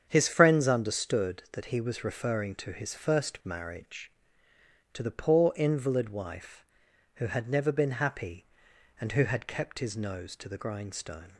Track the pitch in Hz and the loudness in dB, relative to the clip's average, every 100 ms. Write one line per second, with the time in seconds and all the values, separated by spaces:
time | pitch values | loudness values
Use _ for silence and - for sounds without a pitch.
0 | _ 156 - - 165 156 131 120 107 - | _ 2 2 8 10 10 4 2 0 -4
1 | - 120 92 90 - - - 120 117 113 | 0 0 0 -4 -12 -12 -4 -2 -2 -4
2 | 107 - 123 113 101 95 - 90 104 - | -6 -4 -2 -2 -4 -8 -12 -10 -10 -6
3 | - 156 - - 95 85 85 87 - - | 0 2 0 -10 -8 -6 -8 -10 -14 -16
4 | - _ _ _ _ _ _ _ _ - | -16 _ _ _ _ _ _ _ _ -6
5 | 117 - - 160 170 - 151 151 131 127 | -6 -2 4 6 6 4 0 2 0 0
6 | 110 101 90 85 - - _ _ _ _ | -2 -6 -8 -10 -14 -20 _ _ _ _
7 | _ - 113 123 113 143 143 143 143 123 | _ -6 -4 -4 0 0 2 2 0 0
8 | 143 - 92 87 _ _ _ _ _ - | -2 -2 -10 -10 _ _ _ _ _ -8
9 | 110 113 127 123 - - 151 - 113 107 | -2 0 2 0 -4 -6 -6 -6 -6 -6
10 | 101 92 92 - 98 98 113 104 101 - | -6 -8 -12 -14 -12 -8 -6 -6 -8 -10
11 | - 80 85 | -10 -12 -14